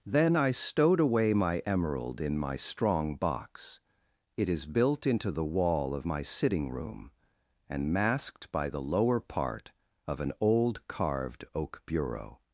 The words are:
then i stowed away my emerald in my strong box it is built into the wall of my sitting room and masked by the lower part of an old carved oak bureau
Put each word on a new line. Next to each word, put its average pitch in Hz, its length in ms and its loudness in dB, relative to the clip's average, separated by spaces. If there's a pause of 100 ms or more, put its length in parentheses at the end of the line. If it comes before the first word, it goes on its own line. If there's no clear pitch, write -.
then 156 300 4
i 139 140 4
stowed 156 500 2
away 113 360 4
my 90 240 4
emerald 69 600 0
in 76 180 0
my 69 180 -2
strong 78 600 0
box - 640 -4 (560)
it 92 140 0
is 78 160 -2
built 117 400 0
into 113 260 0
the 78 140 0
wall 78 480 0
of 69 140 -4
my 76 160 -2
sitting 80 480 -2
room 55 420 -10 (560)
and 71 240 -2
masked 110 580 -2
by 73 200 -2
the 69 120 -6
lower 110 380 0
part - 520 -6 (360)
of 71 140 -4
an 69 180 -2
old 113 480 2
carved 67 560 -4 (100)
oak - 320 -6
bureau 60 540 -4 (140)